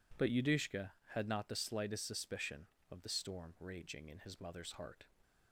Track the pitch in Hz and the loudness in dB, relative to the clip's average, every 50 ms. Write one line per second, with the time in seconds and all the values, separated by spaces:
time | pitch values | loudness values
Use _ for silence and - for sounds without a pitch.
0 | _ _ - - 135 117 120 127 127 143 151 147 - - - 98 98 98 - - | _ _ 2 4 4 6 6 6 6 6 6 4 4 0 -2 -2 -2 -4 -8 -16
1 | _ - - 113 107 107 110 104 104 - - - - - 117 107 104 104 107 104 | _ -2 0 0 2 4 2 2 2 0 -2 -2 0 0 2 2 2 2 2 -2
2 | - - 107 - - - - 90 - - - 71 85 - _ _ _ - - 92 | -2 -2 -2 -4 -2 -2 -2 -2 0 -2 -4 -6 -10 -16 _ _ _ -12 -12 -8
3 | - - - - - 98 95 90 85 82 82 - 85 92 92 90 82 - - - | -4 -2 -2 0 0 -2 -4 -4 -6 -8 -10 -8 -6 -4 -4 -4 -6 -6 -8 -8
4 | 78 76 76 101 - 98 92 - 95 85 85 87 87 - - - 87 - - _ | -6 -8 -10 -10 -8 -10 -8 -6 -8 -6 -6 -6 -6 -6 -6 -6 -6 -8 -8 _
5 | - - _ _ - _ _ _ _ _ | -20 -20 _ _ -20 _ _ _ _ _